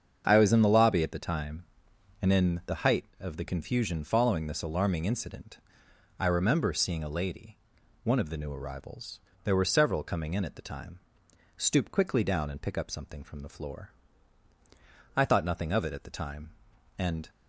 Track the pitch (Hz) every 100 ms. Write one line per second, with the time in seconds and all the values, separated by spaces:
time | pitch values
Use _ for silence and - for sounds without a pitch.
0 | _ _ - 107 104 113 107 110 113 92
1 | 80 76 - 82 73 80 - _ _ _
2 | _ - 92 95 90 85 - 82 135 101
3 | - _ 92 78 82 87 - 123 101 82
4 | 76 113 123 87 78 73 80 82 98 85
5 | 85 117 - - - - _ _ _ _
6 | _ - 92 87 95 160 110 78 - 82
7 | 76 78 92 - - - _ _ _ _
8 | 110 131 80 76 76 69 69 67 - -
9 | - - _ _ - 95 92 - 147 87
10 | - 85 78 95 85 - - 69 87 90
11 | _ _ _ _ _ - - 147 - -
12 | 190 127 92 90 73 71 - 85 78 -
13 | 76 73 - 73 71 - 73 - - _
14 | _ _ _ _ _ _ _ - - -
15 | - - 135 107 82 85 80 104 80 71
16 | - - 73 73 80 - - _ _ -
17 | 92 82 80 _